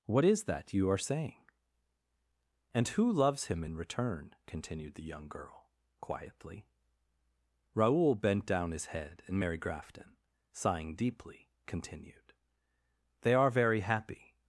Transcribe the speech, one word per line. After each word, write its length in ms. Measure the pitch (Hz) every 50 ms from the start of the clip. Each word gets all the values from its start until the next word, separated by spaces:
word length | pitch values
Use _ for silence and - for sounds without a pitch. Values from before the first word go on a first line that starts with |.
| _
What 200 | - 104 131 156
is 220 | 185 214 202 -
that 280 | - 82 76 - - -
you 160 | 98 95 92
are 200 | 98 95 - -
saying?" 360 | 135 156 160 113 - _ _ _ _ _ _ _ _ _ _ _ _ _ _ _ _ _ _ _ _ _ _ _ _ _ _ _ -
"And 140 | 120 120
who 240 | - - - 220 247
loves 360 | 220 151 135 143 139 139 -
him 180 | - 98 82 82
in 120 | 80 80
return," 600 | 80 85 - - - 123 123 92 76 78 - - _ _
continued 480 | - - 78 - - 82 78 78 76 73
the 80 | -
young 260 | 78 80 78 76 76
girl, 440 | 73 - 73 73 - - - _ _ _ _ _ _ _ _
quietly. 680 | - - 73 69 - - _ _ - 82 85 - - _ _ _ _ _ _ _ _ _ _ _ _ _ _ _ _ _ _ _ _ _ _
Raoul 400 | 110 107 113 135 170 175 147 123
bent 320 | 101 - 104 101 104 101
down 280 | - 98 90 87 85 80
his 140 | 78 -
head, 360 | - - 82 76 80 85 - _
and 140 | - 90
Mary 200 | 98 95 87 82
Grafton, 600 | 80 - 90 80 76 - - - - - - - _ _ _ _ _ _ _
sighing 460 | _ - - 107 90 82 78 80 80
deeply, 520 | - 117 123 123 - - - - - _ _ _ _ _
continued, 680 | - - 85 - - - 80 - 80 - - _ - - _ _ _ _ _ _ _ _ _ _ _ _ _ _ _ _ _
"They 120 | - 117 123
are 160 | 131 135 135
very 300 | 120 127 120 113 110 107
happy. 540 | 95 98 - - - - - - - - _ _ _